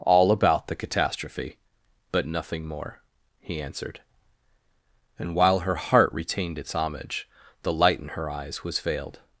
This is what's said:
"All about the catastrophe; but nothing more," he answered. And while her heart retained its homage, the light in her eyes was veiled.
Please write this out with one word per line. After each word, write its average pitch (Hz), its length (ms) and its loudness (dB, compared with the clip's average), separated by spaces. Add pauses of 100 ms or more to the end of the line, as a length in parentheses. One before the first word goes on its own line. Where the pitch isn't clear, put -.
"All 92 300 6
about 90 360 4
the 85 80 -4
catastrophe; - 800 -4 (540)
but 87 140 0
nothing 80 420 -6
more," 76 320 -8 (400)
he 80 220 -6
answered. - 400 -8 (1160)
And 87 180 -6
while 92 240 4
her 87 160 -2
heart - 360 4
retained 87 480 -6
its - 160 -10
homage, 80 520 -4 (360)
the 87 100 0
light 87 260 4
in - 100 -10
her 78 200 -6
eyes 73 340 -8
was 85 160 -6
veiled. 73 420 -4 (180)